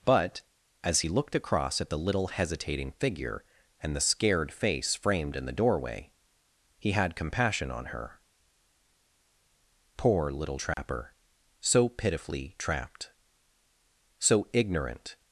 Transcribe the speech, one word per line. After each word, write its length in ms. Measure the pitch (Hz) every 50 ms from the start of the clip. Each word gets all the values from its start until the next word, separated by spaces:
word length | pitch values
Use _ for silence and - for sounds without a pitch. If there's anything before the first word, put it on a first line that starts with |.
| -
But, 380 | - 131 104 82 92 - - - _ _ _ _ _ _ _ -
as 180 | 87 82 -
he 100 | - 78
looked 260 | 87 123 147 - -
across 460 | 156 - - - 82 69 65 - -
at 80 | 78 -
the 100 | - 73
little 300 | 82 98 98 95 95 90
hesitating 640 | - - 92 80 82 76 - - 73 69 67 67 - _
figure 440 | - 135 - - 65 58 - - - _ _ _ _ _ _ _
and 140 | - 127 -
the 60 | 71
scared 520 | - - - _ 113 107 95 85 78 67
face 420 | - - - 107 80 65 - - -
framed 400 | - - 104 101 87 76 71 69
in 100 | 67 65
the 80 | 64
doorway, 580 | 65 - 110 123 101 76 64 62 57 50 - _ _ _ _ _ _ _ _ _ _ _ _ _ _ _
he 140 | - 107
had 240 | 95 104 95 87 80
compassion 540 | - 82 78 - 123 123 110 101 - - 65
on 160 | 62 58 64
her. 340 | - - 60 57 - - _ _ _ _ _ _ _ _ _ _ _ _ _ _ _ _ _ _ _ _ _ _ _ _ _ _ _ _ _ _ _ _ _ _ _ _
Poor 340 | - - 123 104 87 76 71
little 280 | 69 71 80 - 69
trapper, 600 | 69 - - 73 - - - 67 58 - - _ _ _ _ _ _ _ _ _ _
so 260 | - - - 127 120
pitifully 680 | 120 - - - 101 82 76 - - - 69 67 69 -
trapped; 540 | - - - 78 69 62 - _ - - - _ _ _ _ _ _ _ _ _ _ _ _ _ _ _ _ _ _ _ _ _
so 300 | _ - - 117 104 - -
ignorant 640 | - 120 117 101 90 78 69 60 58 - _ - - _ _ _